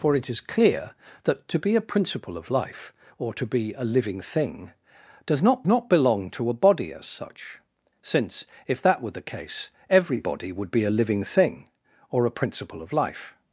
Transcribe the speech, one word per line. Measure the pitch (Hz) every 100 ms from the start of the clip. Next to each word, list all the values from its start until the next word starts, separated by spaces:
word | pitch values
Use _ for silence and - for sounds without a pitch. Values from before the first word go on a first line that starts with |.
For | 151
it | 143 123
is | 117
clear | - - 220 78 - - - -
that | - 139 -
to | 156
be | 196
a | 220 220
principle | 208 190 - -
of | 85 -
life, | 127 - - - _ - _
or | 120
to | -
be | 117 127 110
a | 120
living | 120 123 107 95
thing, | - 160 127 - 90 _ _ _ - - -
does | 143
not | 202 254 190
not | 233 -
belong | 170 127 104 92
to | - 120
a | 120
body | 196 170 85
as | 71 -
such; | - - - - - _ _ _ _
since, | - 156 104 - - -
if | - 131
that | 185 180
were | 110
the | 90 -
case, | 104 78 - - _ _
every | 190 175 120
body | 92 71 92
would | 90 98
be | 117
a | 107 107
living | 110 101
thing, | 95 - 170 139 - _ _ _ _
or | 127
a | 120 -
principle | 117 - 131 -
of | 120
life. | 151 104 - - _ _